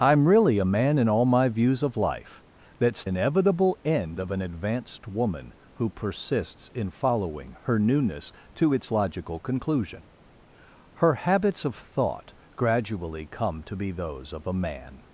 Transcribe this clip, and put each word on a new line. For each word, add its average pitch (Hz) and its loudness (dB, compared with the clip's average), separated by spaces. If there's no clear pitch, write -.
I'm 143 6
really 185 6
a 95 4
man 120 2
in 120 4
all 113 4
my 127 4
views 120 2
of 139 -2
life 76 -4
that's 120 0
inevitable 170 2
end 92 -2
of 92 -4
an 95 -2
advanced 95 -6
woman 92 -4
who 113 -2
persists - -6
in 98 -8
following 82 -4
her 117 2
'newness' 110 0
to 151 2
its - -4
logical 90 -2
conclusion. 127 -4
Her 160 4
habits 190 0
of 135 -2
thought - -4
gradually 104 -2
come 82 -6
to - -10
be 98 -4
those 80 -8
of 76 -10
a 92 -2
man. 69 -6